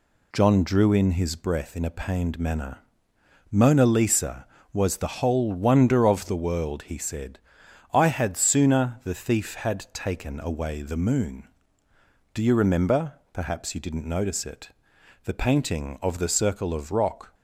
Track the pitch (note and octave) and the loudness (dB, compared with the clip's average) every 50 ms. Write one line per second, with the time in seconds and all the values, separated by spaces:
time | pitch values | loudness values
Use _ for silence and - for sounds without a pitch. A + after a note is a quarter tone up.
0 | _ _ _ _ _ _ - - G2+ G#2 G#2 F#2+ F2 - F#2+ F#2+ G#2+ G#2 G#2 G2+ | _ _ _ _ _ _ 0 2 4 6 6 4 2 2 2 4 4 6 4 4
1 | F#2+ F#2+ F2 F2 F#2 D#2+ E2 E2 - F#2+ F2 D#2 D2 - - F2 E2 E2 - - | 4 2 2 0 -2 -2 -4 -6 -4 -4 -4 -4 -4 -8 -8 -6 -6 -6 -6 -8
2 | - - F#2 F2+ F2 E2+ D#2 E2 E2+ D#2+ D#2+ D#2 C#2 C2 C2 - _ _ _ _ | -6 -4 -4 -2 -2 -4 -4 -4 -4 -4 -2 -4 -6 -8 -12 -16 _ _ _ _
3 | _ _ _ _ _ _ _ _ _ _ - G2+ A2+ C3+ D3+ C#3+ B2+ A#2+ A2+ A2 | _ _ _ _ _ _ _ _ _ _ 2 4 4 6 6 6 4 4 4 2
4 | A2+ G2 - - - C2+ B1 B1+ - _ _ - _ _ - G2 G2 F#2 - - | 2 2 0 -2 -2 -4 -10 -12 -20 _ _ -20 _ _ -2 0 0 0 0 -2
5 | - F2 - - - B2+ B2 C3 A#2+ A2 G2 F2+ F#2+ A#2 C3 C#3 C3 A#2 B2+ B2 | -6 -6 -4 -2 0 0 2 2 0 -2 -2 0 2 4 6 6 6 6 4 4
6 | A#2 G#2+ G2+ F#2 - - G2 E2+ E2 F2 F2 E2+ D#2+ D2 D2 C#2+ - - D#2+ D2 | 4 4 4 2 -2 -6 -4 -2 -2 -2 -2 -2 -2 -4 -6 -10 -10 -12 -10 -10
7 | - - E2 D2 C2+ C2 C2+ - _ _ _ _ - - - - _ _ - B2+ | -8 -10 -8 -10 -12 -12 -16 -20 _ _ _ _ -20 -20 -20 -20 _ _ 2 2
8 | D#3+ E3 C3+ - B2 G2+ F2 - - - - D#3 C#3+ C3+ C3+ C3 B2+ B2 A#2 A2+ | 2 2 2 0 -2 -2 0 -2 0 2 4 4 4 4 4 4 2 -2 -4 -8
9 | _ F#2 F2 - - - A#2+ A2 G#2 - - - - A2+ G#2 F#2+ - _ _ - | _ -8 -8 -6 -2 0 0 0 -2 -6 -14 -6 -4 -4 -4 -4 -10 _ _ -8
10 | - G2+ F2+ - - D#2 C#2+ D2 C#2+ E2+ D#2+ D2+ D#2+ D#2 D2+ D2+ D2 C#2+ D#2+ D#2+ | -6 -6 -6 -6 -8 -10 -10 -8 -6 -6 -4 -4 -4 -6 -6 -8 -8 -6 -4 -2
11 | F2 G#2+ C#3 C#3 G2+ D2 C2 C2 C#2 _ _ _ _ _ _ _ _ _ _ _ | 0 0 2 0 0 -4 -6 -14 -18 _ _ _ _ _ _ _ _ _ _ _
12 | _ _ _ _ _ _ _ A2 A2 A#2+ B2 A2+ G#2+ F#2+ F2+ E2+ F2+ F2+ B2 D3 | _ _ _ _ _ _ _ -2 2 2 4 4 4 4 4 2 2 2 2 0
13 | E3 C#3+ - _ _ _ _ F#2 E2+ E2+ E2+ E2 - - - E2 - E2 D#2 D#2+ | 0 -4 -10 _ _ _ _ -10 -6 -6 -6 -8 -8 -10 -10 -8 -8 -6 -8 -6
14 | D2+ D#2+ E2 F2+ G2+ G2 E2+ - - - - _ - - _ _ _ _ _ _ | -6 -4 -4 -4 -4 -4 -4 -6 -10 -10 -14 _ -20 -20 _ _ _ _ _ _
15 | _ - _ _ _ - E2+ - - B2 C3+ D3 B2+ - F2+ D#2 C#2+ C#2 C#2 - | _ -20 _ _ _ -10 -6 -2 0 2 2 2 0 -2 -6 -6 -6 -8 -10 -4
16 | - F#2 E2+ E2+ F2+ E2+ - - G#2+ G#2 F#2+ - G#2 F2 E2 D#2 C#2+ D2+ F#2 A2+ | -4 -4 -2 -2 -4 -2 0 0 0 0 -2 -2 -6 -4 -4 -6 -6 -4 -2 0
17 | G#2+ F2+ - - - - _ _ | 0 -2 -2 -8 -20 -20 _ _